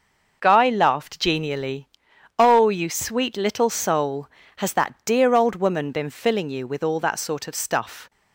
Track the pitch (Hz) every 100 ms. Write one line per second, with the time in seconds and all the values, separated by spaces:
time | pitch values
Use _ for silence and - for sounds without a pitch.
0 | _ _ _ _ 190 208 247 214 156 135
1 | - - 175 156 151 139 135 139 - _
2 | _ _ _ - 233 233 220 190 165 -
3 | - 226 254 202 202 - 226 - - 156
4 | 143 139 143 _ _ - 190 - 151 -
5 | - 240 254 240 233 180 190 175 143 147
6 | 147 - 233 214 156 135 127 143 160 160
7 | 160 - - 147 - - - 139 - -
8 | - _ _